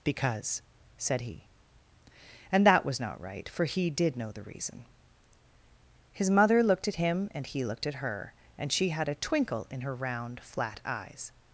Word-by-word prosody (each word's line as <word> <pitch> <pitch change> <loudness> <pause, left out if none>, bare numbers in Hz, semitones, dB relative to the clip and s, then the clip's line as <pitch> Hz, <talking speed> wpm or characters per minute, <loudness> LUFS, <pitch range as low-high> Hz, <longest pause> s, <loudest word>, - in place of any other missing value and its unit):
"Because!" 135 -7 -1 0.3
said 125 - 0
he. 120 -3 -11 1.0
And 195 +2 +6
that 190 -3 +9
was 135 -2 -2
not 120 -3 -6
right, 95 +2 -10
for 170 - 0
he 175 +3 0
did 165 -2 +1
know 110 -3 -6
the 105 - -12
reason. 105 - -8 1.3
His 195 -1 0
mother 215 +4 +8
looked 190 -1 +3
at 205 - -1
him, 170 +4 0
and 145 -5 -7
he 135 -1 -3
looked 120 +6 -4
at 145 -1 -3
her, 105 -9 -6 0.2
and 145 - -4
she 185 -1 +4
had 155 -1 -2
a 145 - 0
twinkle 275 - -1
in 130 -1 -8
her 135 0 -4
round, 120 -2 -5
flat - - -5
eyes. - - -7
145 Hz, 175 wpm, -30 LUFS, 120-185 Hz, 1.3 s, that